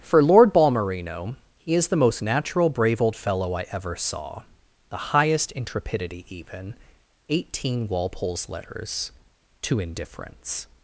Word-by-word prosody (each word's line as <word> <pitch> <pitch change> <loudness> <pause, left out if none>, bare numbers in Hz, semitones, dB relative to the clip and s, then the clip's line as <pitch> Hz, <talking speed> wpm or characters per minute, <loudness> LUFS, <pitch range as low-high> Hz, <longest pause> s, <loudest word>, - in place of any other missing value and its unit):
For 160 -3 +5
Lord 205 +9 +9
Balmerino, 100 - +1 0.2
he 165 - -2
is 170 -1 +2
the - - +1
most 125 -7 +3
natural 150 - +1
brave 115 -3 +1
old 110 -1 +2
fellow 95 -4 -3
I 90 0 -5
ever 90 -4 -7
saw: - - -6 0.4
the - - -9
highest 150 +1 +3
intrepidity, 90 -7 -7
even, 95 +3 -13 0.5
eighteen 130 -6 -3
walpole's 90 -2 -4
letters. - - -7 0.5
to - - -1
indifference. 85 -2 -8
115 Hz, 125 wpm, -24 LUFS, 90-150 Hz, 0.5 s, Lord